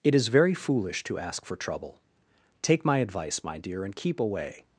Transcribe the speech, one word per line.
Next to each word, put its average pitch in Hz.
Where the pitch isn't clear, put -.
"It 143
is 123
very 165
foolish 110
to -
ask 87
for 90
trouble. 73
take 160
my 139
advice, 95
my 80
dear, 92
and 98
keep 170
away." 95